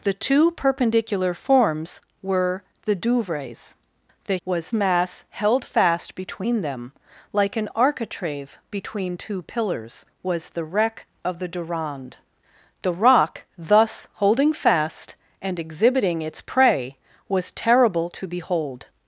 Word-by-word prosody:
The 200 - +1
two 275 - +4
perpendicular 230 - +1
forms 175 - +2 0.2
were 185 0 0 0.2
the 210 - +2
Douvres. 175 - -3 0.5
The 195 - 0
was 180 +1 -3
mass 185 -4 +1
held 225 +5 +1
fast 170 -1 +1
between 205 +4 -3
them, 130 -4 -6 0.4
like 200 0 +1
an 215 -1 -2
architrave 190 - -1
between 195 -2 -5
two 190 -1 -6
pillars, 175 - -5 0.2
was 175 -3 -3
the 170 - -5
wreck 215 +7 -1 0.2
of 180 -1 -3
the 180 0 -5
Durande. 160 -6 -6 0.7
The 180 -2 0
rock, 240 +7 +5
thus 215 +7 +3
holding 250 +10 +3
fast 155 - 0 0.2
and 185 -3 -4
exhibiting 170 - +2
its 155 0 -7
prey, 135 - +3 0.3
was 185 -2 -1
terrible 230 -9 +3
to 190 +2 -9
behold. 165 -6 -4
185 Hz, 125 wpm, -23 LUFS, 165-225 Hz, 0.7 s, rock